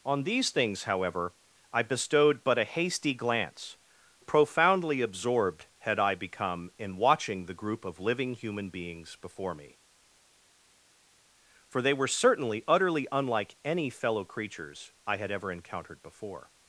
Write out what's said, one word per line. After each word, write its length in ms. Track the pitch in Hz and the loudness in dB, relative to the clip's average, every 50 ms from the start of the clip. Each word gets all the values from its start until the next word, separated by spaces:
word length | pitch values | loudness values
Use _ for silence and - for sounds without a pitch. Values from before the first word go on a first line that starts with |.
| _ | _
On 200 | 135 143 139 139 | 0 0 0 0
these 260 | 180 233 262 254 - | 0 0 0 0 2
things, 340 | - 156 123 107 98 - - | 2 2 2 2 0 -4 0
however, 520 | 113 98 95 92 90 82 90 87 87 - _ _ _ _ _ _ _ | 0 0 2 2 0 0 -2 -4 -4 -6 _ _ _ _ _ _ _
I 120 | - 120 117 | 0 0 0
bestowed 600 | 110 131 120 - - 151 147 147 151 143 120 _ | 2 -2 -2 0 2 4 6 6 6 4 4 _
but 140 | 135 120 | 2 2
a 60 | 120 107 | 2 2
hasty 500 | - - 165 175 180 175 - - 147 131 | 0 -2 -2 -2 -2 -4 -2 -2 -2 -2
glance, 640 | 120 123 120 117 113 95 73 - - - - - _ _ _ _ _ _ _ _ _ | 0 0 0 0 0 0 -4 -8 -14 -16 -16 -16 _ _ _ _ _ _ _ _ _
profoundly 840 | - - - 151 151 - - 165 165 180 190 185 170 156 147 131 | -6 2 6 6 6 6 4 4 6 6 4 4 2 0 0 0
absorbed 680 | 120 107 95 92 104 120 123 120 104 92 82 - - _ _ _ | 0 -2 -2 -4 -2 2 2 4 2 2 -2 -4 -20 _ _ _
had 200 | - 113 104 104 | -2 -2 2 2
I 160 | 101 101 98 | 2 2 2
become 560 | 90 98 90 - - 104 92 87 87 85 90 _ - | -2 -6 -12 -6 -4 -4 -2 -2 -4 -8 -12 _ -10
in 180 | 110 98 92 | -10 -8 -4
watching 500 | 92 110 131 151 156 - - 101 92 90 | 2 4 4 4 4 2 -6 -6 -6 -6
the 80 | 87 92 | -10 -10
group 300 | - 104 104 110 110 - | -8 -6 -6 -6 -4 -6
of 160 | 95 82 87 | -10 -10 -2
living 340 | 92 110 123 127 131 127 123 | -2 -2 0 0 -2 -6 -6
human 340 | 117 - 110 101 104 98 92 | -8 -8 -6 -6 -6 -8 -8
beings 480 | - 92 87 87 82 82 80 - - _ | -8 -8 -10 -10 -10 -12 -14 -18 -18 _
before 340 | - 90 - - 98 92 82 | -16 -16 -10 -6 -6 -6 -6
me; 240 | 76 71 62 - _ _ _ _ _ _ _ _ _ _ _ _ _ _ _ _ _ _ _ _ _ _ _ _ _ _ _ _ _ _ _ _ _ _ _ _ - _ | -8 -12 -20 -20 _ _ _ _ _ _ _ _ _ _ _ _ _ _ _ _ _ _ _ _ _ _ _ _ _ _ _ _ _ _ _ _ _ _ _ _ -20 _
for 140 | _ - 127 | _ -4 0
they 120 | 123 139 143 | 2 2 2
were 120 | 135 135 | 2 0
certainly 580 | - - - - 254 240 - 139 117 107 113 - | -2 0 4 4 4 4 4 0 -2 -2 -2 2
utterly 400 | - 160 190 190 180 165 151 131 - | 4 4 4 4 2 0 -2 -2 0
unlike 440 | 139 139 139 127 117 107 101 - - _ - | -2 -2 0 2 0 0 -2 -4 -10 _ -6
any 260 | 143 165 180 156 127 | -4 -2 -2 -2 -4
fellow 340 | - - - 120 113 104 95 | -6 -2 -2 0 0 0 -4
creatures 720 | - - 120 107 104 - - 80 71 73 - - - _ _ _ | -6 -8 -8 -8 -8 -8 -12 -12 -12 -14 -18 -20 -20 _ _ _
I 80 | 107 104 | -4 -4
had 160 | 98 104 95 | -2 -2 -4
ever 200 | 101 98 101 95 | -4 -4 -4 -6
encountered 520 | 90 85 - - - 90 80 - 82 - - | -8 -8 -10 -10 -10 -10 -10 -12 -18 -18 -18
before. 480 | - - - 110 101 92 69 - - _ _ _ | -20 -16 -12 -10 -10 -10 -12 -14 -20 _ _ _